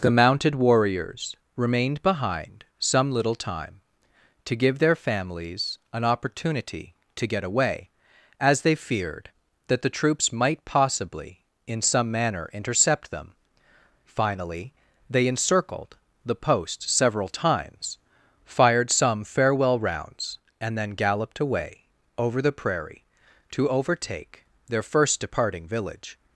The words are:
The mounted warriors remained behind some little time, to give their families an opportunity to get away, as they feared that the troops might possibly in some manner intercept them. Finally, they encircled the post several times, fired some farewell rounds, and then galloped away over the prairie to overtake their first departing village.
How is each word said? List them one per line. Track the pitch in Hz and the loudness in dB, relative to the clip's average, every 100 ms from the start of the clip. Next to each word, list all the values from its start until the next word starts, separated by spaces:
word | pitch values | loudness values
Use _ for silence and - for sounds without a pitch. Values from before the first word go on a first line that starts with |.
The | 123 | 4
mounted | 120 123 143 156 | 6 6 4 0
warriors | 139 127 117 104 92 82 - - - _ | 4 4 6 4 0 -6 -10 -14 -14 _
remained | - 120 123 131 147 | -4 0 0 0 0
behind | 185 175 113 82 - 98 - _ | 0 0 -2 -4 -8 -18 -20 _
some | - 131 139 | 0 2 2
little | 120 113 | 0 0
time, | 113 - 82 73 - _ _ _ _ _ _ | -2 -6 -6 -10 -16 _ _ _ _ _ _
to | - | -8
give | 117 127 135 | 0 0 2
their | 160 | 2
families | 165 - 104 92 85 85 92 - - _ | 2 -2 -4 -4 -8 -8 -8 -8 -8 _
an | 113 | -2
opportunity | 117 120 - - 165 143 - 80 - _ _ | 0 0 -4 -4 -4 -4 -6 -12 -12 _ _
to | - 113 | -6 -2
get | 104 | -2
away, | 92 113 127 82 95 _ _ _ _ _ | -2 0 0 -2 -10 _ _ _ _ _
as | 135 143 | 2 4
they | 160 | 2
feared | 156 - 110 85 - - _ _ _ - | 0 -2 -4 -4 -8 -18 _ _ _ -2
that | 127 | 0
the | 135 | 0
troops | - 151 151 - | 0 0 2 -2
might | 117 131 156 | 0 0 -2
possibly | - 143 135 - 90 78 73 - _ _ - | -2 2 2 0 -6 -10 -12 -18 _ _ -8
in | 113 | -2
some | - 131 117 | 0 2 0
manner | 113 117 92 80 | 0 -2 -2 -8
intercept | 104 104 120 - 151 - | -8 -4 2 4 2 -2
them. | 78 - _ _ _ _ _ _ _ | -12 -12 _ _ _ _ _ _ _
Finally, | _ - 107 98 87 82 113 _ _ _ _ | _ -2 -2 -2 -6 -8 -10 _ _ _ _
they | 127 127 | 0 2
encircled | 127 - 185 - - - - _ _ | 0 2 0 0 -12 -12 -20 _ _
the | 117 | -6
post | 117 - 120 80 - - | -4 0 0 0 -10 -2
several | - 127 104 95 | 2 2 0 -6
times, | - 165 117 71 _ - - _ _ _ _ | -2 0 0 -4 _ -14 -14 _ _ _ _
fired | _ - 123 120 123 | _ 4 6 6 2
some | - 131 107 | 2 2 0
farewell | 104 - 135 139 131 123 | -4 2 2 4 2 2
rounds, | 104 80 78 - - - _ _ | 0 -4 -10 -12 -12 -12 _ _
and | 113 | -6
then | 110 104 | -4 -6
galloped | 101 104 104 110 - | 0 0 0 -4 -4
away | 147 101 78 - _ _ _ - | -2 -2 -4 -12 _ _ _ -4
over | 120 123 | -2 2
the | 143 | 0
prairie | 139 110 90 80 - _ _ _ _ _ | 0 -2 -2 -6 -16 _ _ _ _ _
to | - 127 | -2 0
overtake | 131 135 175 - 85 - - _ _ - | 0 0 -4 -4 -10 -12 -20 _ _ -4
their | 113 | -4
first | - 156 147 - | 0 2 2 2
departing | - - 110 90 82 | -2 0 0 -2 -6
village. | 113 92 - - - _ | -6 -6 -10 -18 -20 _